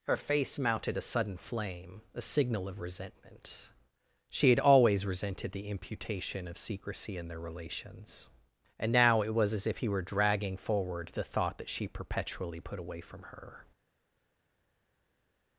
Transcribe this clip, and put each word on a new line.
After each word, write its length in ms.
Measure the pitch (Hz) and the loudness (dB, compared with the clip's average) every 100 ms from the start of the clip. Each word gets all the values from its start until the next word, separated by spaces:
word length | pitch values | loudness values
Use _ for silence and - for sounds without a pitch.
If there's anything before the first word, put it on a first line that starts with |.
| - | 0
Her 100 | 139 | -2
face 400 | - 147 135 - | 0 0 2 0
mounted 400 | 123 113 - 98 | 0 0 0 -2
a 40 | |
sudden 360 | - 120 107 90 | 0 0 0 -4
flame, 640 | - 117 104 87 87 104 - | -6 -4 -4 -8 -12 -16 -12
a 60 | 120 | 0
signal 460 | 107 - 123 104 95 | 4 4 4 0 -2
of 120 | 98 | -6
resentment. 880 | 90 - 95 _ - - - - - - _ _ _ _ _ | -6 -6 -8 _ -20 -14 -12 -12 -16 -20 _ _ _ _ _
She 200 | - 135 | 4 6
had 100 | 120 | 8
always 460 | 143 135 117 101 | 8 8 8 4
resented 460 | 98 92 101 95 98 | 0 -2 -2 -4 -4
the 160 | 98 104 | -6 -6
imputation 800 | 101 - 107 - 98 - 95 90 | -6 -6 -8 -6 -4 -4 -6 -6
of 100 | 87 | -4
secrecy 600 | - 98 - 95 - 92 | -2 -2 -4 -4 -4 -4
in 100 | 85 | -6
their 120 | 82 | -6
relations. 880 | 82 85 85 - 98 98 - - - - _ _ _ - | -8 -8 -6 -8 -8 -14 -8 -6 -8 -16 _ _ _ -4
And 120 | 113 | 2
now 300 | 123 120 113 | 6 6 6
it 140 | 107 | 2
was 180 | 110 104 | 2 2
as 140 | 107 113 | 2 0
if 100 | - | 0
he 120 | 110 | 0
were 120 | 98 | -2
dragging 560 | 87 98 104 104 101 95 | 0 2 2 2 -2 -6
forward 540 | - 104 90 87 82 | -2 0 0 -6 -6
the 120 | - | -6
thought 360 | - 110 87 - | -2 0 0 -2
that 100 | - | -6
she 180 | - 104 | -4 -4
perpetually 760 | - 90 - - - 90 82 | -6 -4 -2 -2 -4 -6 -6
put 180 | - 95 | -8 -8
away 220 | 87 85 | -6 -8
from 220 | - 95 | -10 -14
her. 420 | 95 - - - - _ _ _ _ _ _ _ _ _ _ _ _ _ _ _ _ _ _ | -14 -14 -14 -16 -20 _ _ _ _ _ _ _ _ _ _ _ _ _ _ _ _ _ _